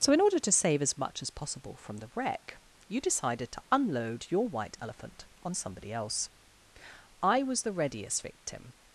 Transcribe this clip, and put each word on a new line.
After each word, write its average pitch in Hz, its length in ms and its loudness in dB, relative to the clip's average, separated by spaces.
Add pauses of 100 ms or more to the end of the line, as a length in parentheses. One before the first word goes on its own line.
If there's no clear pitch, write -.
So, - 100 6
in 302 80 8
order 392 200 6
to 208 120 0
save 151 300 4
as 143 160 0
much - 240 -4
as 127 80 -6
possible - 460 -10
from - 220 -12
the 110 180 -10
wreck, - 420 -6 (300)
you 214 120 -4
decided 123 520 -2
to - 100 -10 (100)
unload 123 580 2
your 202 180 2
white 113 340 -4
elephant - 440 -12 (180)
on - 100 -6
somebody 101 400 -8
else. 110 380 -4 (920)
I 240 220 4
was 262 200 -2
the 220 100 -2
readiest 127 520 -2
victim. - 520 -12 (200)